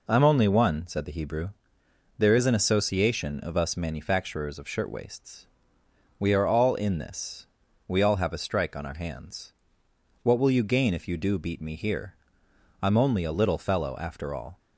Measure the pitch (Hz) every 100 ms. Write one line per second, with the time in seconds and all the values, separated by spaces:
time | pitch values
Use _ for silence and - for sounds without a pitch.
0 | - 117 147 147 107 101 120 78 87 -
1 | 73 80 73 78 87 - _ _ _ _
2 | _ - 104 117 127 113 - 107 - 95
3 | 110 117 76 71 85 85 82 - 82 78
4 | - 95 - 80 73 71 71 - 98 57
5 | - - - - - _ _ _ _ _
6 | _ _ 101 98 92 117 127 - 104 82
7 | 53 - - - - _ _ _ - 95
8 | 101 101 85 80 - 104 90 71 71 78
9 | 85 67 - - - _ _ _ _ _
10 | _ _ 117 120 135 127 104 127 123 85
11 | - 85 95 98 85 85 78 78 107 87
12 | 98 _ _ _ _ _ _ _ 98 107
13 | 139 107 82 82 107 82 - 92 71 65
14 | 82 - 73 69 60 90 _